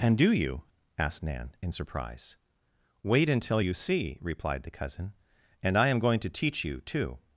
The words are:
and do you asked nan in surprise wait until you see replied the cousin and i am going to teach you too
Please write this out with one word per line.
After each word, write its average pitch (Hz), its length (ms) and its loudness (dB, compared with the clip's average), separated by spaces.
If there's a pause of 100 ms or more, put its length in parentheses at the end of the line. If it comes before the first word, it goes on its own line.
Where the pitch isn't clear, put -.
and 113 140 6
do 175 140 6
you 73 320 0 (340)
asked 76 240 -2
nan 65 400 -6
in 87 100 -4
surprise 60 680 -8 (680)
wait 135 240 4
until 117 320 2
you 92 160 2
see 82 480 -2
replied 76 400 -4
the - 80 -12
cousin 85 420 -8 (480)
and 95 160 2
i 120 120 6
am 131 100 2
going 113 220 4
to 92 100 -4
teach - 340 -2
you 69 180 -6
too 64 360 -6 (180)